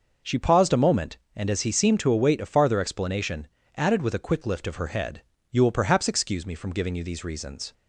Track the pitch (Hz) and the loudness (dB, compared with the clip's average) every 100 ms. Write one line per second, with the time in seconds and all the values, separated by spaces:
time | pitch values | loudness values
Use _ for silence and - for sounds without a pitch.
0 | _ _ - 127 - 170 185 127 151 110 | _ _ -6 -2 4 6 6 4 4 2
1 | 78 - _ - 101 101 117 - 208 220 | -2 -12 _ -6 -2 -2 -2 2 2 2
2 | 139 113 135 151 101 147 143 107 92 - | 2 2 2 0 0 2 4 2 -2 -4
3 | 92 98 - 80 76 _ _ - 160 220 | -4 -4 -4 -8 -10 _ _ -4 0 0
4 | 120 95 - 160 110 90 - 85 82 110 | -2 -4 -2 -2 -2 -4 -4 -6 -6 -4
5 | 65 - _ _ _ 120 123 117 98 185 | -6 -10 _ _ _ 2 4 2 2 2
6 | - - - 92 90 82 98 90 90 87 | 2 -4 -4 -6 -6 -8 -6 -4 -4 -4
7 | 85 82 87 78 69 67 - _ | -6 -8 -8 -8 -10 -12 -14 _